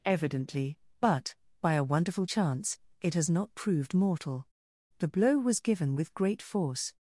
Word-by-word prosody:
"Evidently; 145 -5 -1 0.2
but, 200 - +2 0.3
by 165 -2 +3
a 150 -2 +3
wonderful 175 +7 +1
chance, 180 -3 0 0.2
it 175 -3 0
has 170 0 +2
not 200 +6 0
proved 165 - -1
mortal. 155 -8 +1 0.5
The 175 - 0
blow 230 - +4
was 245 -6 +2
given 170 -12 +1
with 155 +3 -3
great 195 +2 0
force." 150 -11 -2
170 Hz, 150 wpm, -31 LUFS, 145-195 Hz, 0.5 s, blow